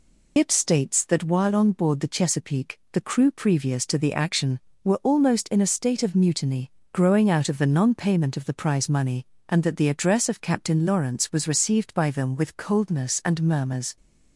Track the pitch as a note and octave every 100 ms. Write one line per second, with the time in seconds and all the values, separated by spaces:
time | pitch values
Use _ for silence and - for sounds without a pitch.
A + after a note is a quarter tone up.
0 | _ _ _ D4 D#4 - - D#3+ C3+ -
1 | - E3+ D#3+ F3 G3+ G#3 G#3+ F#3+ D#3+ C#3+
2 | D3+ - F3 D#3 - C#3 - - _ F#3
3 | - - C#4 - G#3+ E3 C3+ B2+ - D3
4 | D3 D3 D#3 - C#3 B2+ - _ F#3+ G3
5 | B3+ D4 C#4 A#3 - G#3 G3 - B3 B3
6 | A3 F#3 F#3 D#3+ C#3 C3 B2+ - _ -
7 | F3+ G#3 G#3+ D#3+ C#3+ C#3 C#3+ D3+ A3+ A#3
8 | G3 F#3 C#3+ C#3 C#3+ C#3+ D#3+ C#3 C3+ C#3+
9 | C3 B2+ - - - E3+ E3 D#3+ D3 C#3+
10 | F3 A3+ - G#3+ - E3 - D#3+ E3 G3
11 | C3 B2 - D#3+ D3+ C#3+ - A3 - -
12 | D3+ C#3 C3 C3 D#3 - - G#3 G#3 D#3
13 | C3 - - E3 E3 D3+ C3 B2+ A#2+ -
14 | _ _ _